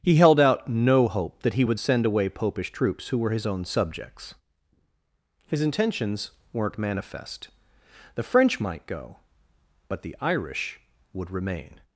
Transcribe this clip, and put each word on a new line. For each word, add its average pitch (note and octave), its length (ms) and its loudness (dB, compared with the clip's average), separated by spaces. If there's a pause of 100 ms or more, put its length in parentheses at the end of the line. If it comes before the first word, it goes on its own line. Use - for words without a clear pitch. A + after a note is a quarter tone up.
He F3 120 4
held D#3 240 8
out C3+ 280 4
no B2 400 4
hope F#2+ 360 -6
that A2+ 100 0
he B2+ 100 0
would A2+ 180 0
send A#2+ 280 0
away G#2 240 2
Popish F#2+ 420 -4
troops - 380 -4
who C3 80 -2
were A2+ 140 0
his A2 160 -2
own F#2 180 -4
subjects. - 680 -6 (1120)
His D3 140 -4
intentions D3 720 -4 (220)
weren't G#2+ 240 -4
manifest. - 720 -8 (640)
The - 80 -6
French B3+ 360 2
might F2+ 260 -6
go; C#2+ 320 -12 (720)
but F#2+ 140 -6
the E2+ 180 -10
Irish B2 580 -4 (340)
would F2+ 180 -8
remain. F#2 500 -6 (160)